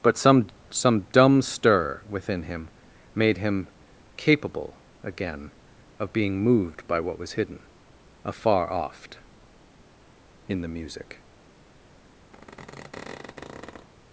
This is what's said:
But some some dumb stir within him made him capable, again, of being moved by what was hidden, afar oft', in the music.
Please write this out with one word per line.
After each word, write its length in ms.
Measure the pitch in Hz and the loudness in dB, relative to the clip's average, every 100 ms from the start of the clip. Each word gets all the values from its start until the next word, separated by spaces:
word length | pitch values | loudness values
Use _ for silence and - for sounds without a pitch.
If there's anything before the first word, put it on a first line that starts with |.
But 160 | 117 - | 2 4
some 300 | 135 135 104 - - | 6 6 4 -10 -10
some 340 | - 127 110 90 | -2 2 0 2
dumb 300 | 131 131 135 | 6 6 6
stir 600 | 123 - 120 98 76 69 - | 2 2 4 4 2 -8 -8
within 340 | 101 101 92 | -8 -4 -6
him 260 | 80 85 80 - - - - | -6 -12 -12 -20 -20 -20 -10
made 240 | 107 110 92 | 2 2 2
him 320 | 107 98 87 - - - - - | -2 -4 -6 -16 -20 -20 -20 -4
capable, 600 | - 147 - 78 73 - _ _ | 2 2 0 -8 -10 -14 _ _
again, 480 | 101 - 92 73 73 - - - - _ | -14 -8 -8 -8 -14 -20 -20 -20 -20 _
of 140 | 101 | -4
being 280 | 117 101 95 | -2 -2 0
moved 460 | 110 120 87 80 - | 2 2 0 -8 -4
by 120 | 85 | -2
what 200 | 87 80 | -2 -8
was 140 | 87 | -8
hidden, 260 | - 98 - - - _ - - _ | -6 -6 -8 -20 -20 _ -20 -20 _
afar 480 | - - 113 95 85 | -10 -2 2 2 2
oft', 480 | 90 71 - - - - - - - - _ _ _ _ _ _ - - | -4 -6 -10 -20 -20 -20 -20 -20 -20 -20 _ _ _ _ _ _ -20 -8
in 140 | 95 | -6
the 80 | 85 | -6
music. 540 | 82 78 - - - - _ - _ - - - - - _ - - - - - - - 50 50 50 - - - - - - - - - | -10 -12 -14 -16 -20 -20 _ -20 _ -20 -20 -20 -20 -20 _ -20 -20 -20 -20 -18 -18 -18 -16 -16 -16 -16 -16 -16 -16 -18 -20 -20 -20 -20